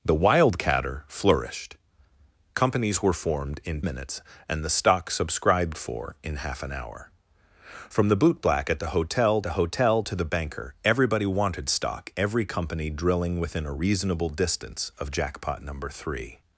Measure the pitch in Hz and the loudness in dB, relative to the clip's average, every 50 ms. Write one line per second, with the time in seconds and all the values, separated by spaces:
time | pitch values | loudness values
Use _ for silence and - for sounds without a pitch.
0 | _ - 82 78 87 104 131 170 165 120 85 - - - 69 65 65 67 67 71 | _ 2 2 4 6 6 6 8 6 6 4 2 0 2 2 2 0 -2 -6 -8
1 | - _ - - - 98 85 65 58 58 - - - - - _ _ _ _ _ | -12 _ -10 2 6 6 6 6 4 -6 -8 -12 -12 -14 -18 _ _ _ _ _
2 | - _ _ _ - _ _ _ _ _ _ - 127 131 131 131 117 107 101 - | -20 _ _ _ -20 _ _ _ _ _ _ 2 2 2 2 0 0 0 0 2
3 | - 95 85 - - 82 78 71 71 69 71 - - 87 80 76 76 78 67 64 | 2 2 2 2 0 -2 0 0 -2 -4 -6 -6 -6 -6 -4 -4 -4 -4 -6 -6
4 | 65 - - - - - - - - - 76 80 78 78 - - - 104 92 90 | -8 -10 -12 -12 -12 -18 -20 -20 -8 -6 -6 -4 -2 -2 -2 2 4 4 4 4
5 | - - - - 92 82 - - - 104 92 90 87 82 80 - - - 58 58 | 0 -6 -2 -2 -2 -2 -2 0 2 2 4 4 2 -2 -4 -8 -8 -8 -6 -6
6 | - - - _ - 80 78 71 - 73 69 - 73 69 69 67 60 57 - - | -8 -10 -12 _ -8 -8 -6 -6 -6 -6 -6 -6 -8 -8 -8 -8 -8 -10 -12 -14
7 | - - _ _ _ _ _ _ _ _ _ _ - - - - - - - - | -18 -20 _ _ _ _ _ _ _ _ _ _ -20 -20 -18 -18 -18 -2 2 4
8 | 104 104 104 98 147 170 160 - - 85 73 69 71 - 82 - 82 78 80 85 | 6 6 6 6 6 4 4 4 2 2 2 2 0 -2 -2 -2 -2 -2 0 0
9 | 80 78 - 127 120 107 110 107 98 87 80 98 87 85 - - 127 113 110 113 | -2 0 0 2 4 4 4 2 0 -2 0 0 0 0 2 2 4 4 4 2
10 | 101 - 104 90 87 78 92 85 80 71 - - 58 65 - _ - 107 117 135 | 0 -2 -4 -4 -2 -2 -2 -2 -2 -4 -8 -10 -12 -12 -14 _ 2 2 4 4
11 | 131 113 113 107 104 98 95 98 104 95 87 78 67 65 - - - 58 - - | 4 2 2 0 0 0 0 0 0 0 -2 -4 -4 -4 -2 -2 -2 -4 -6 -6
12 | - - _ 90 98 104 107 120 107 - - - 85 78 82 80 78 78 78 76 | -12 -10 _ -2 -2 0 0 -2 -2 -2 -4 -4 -4 -4 -4 -4 -4 -6 -4 0
13 | 85 90 90 87 87 87 87 85 85 80 - 85 78 71 69 71 82 98 104 92 | 0 2 2 2 0 -2 0 -2 -4 -2 -4 -6 -6 -4 -4 -2 0 0 0 0
14 | 101 95 87 80 85 80 73 73 92 85 - - - - - - - - _ - | 0 -2 0 0 -2 -4 0 -2 -2 -2 -2 -6 -8 -12 -10 -10 -10 -10 _ -10
15 | 71 71 71 82 73 65 - - - 73 69 - 65 71 69 71 71 69 - - | -8 -6 -4 -4 -4 -4 -6 -8 -6 -6 -6 -6 -8 -12 -10 -8 -10 -10 -10 -8
16 | - 80 71 60 55 60 - _ _ _ _ | -8 -6 -6 -6 -8 -12 -14 _ _ _ _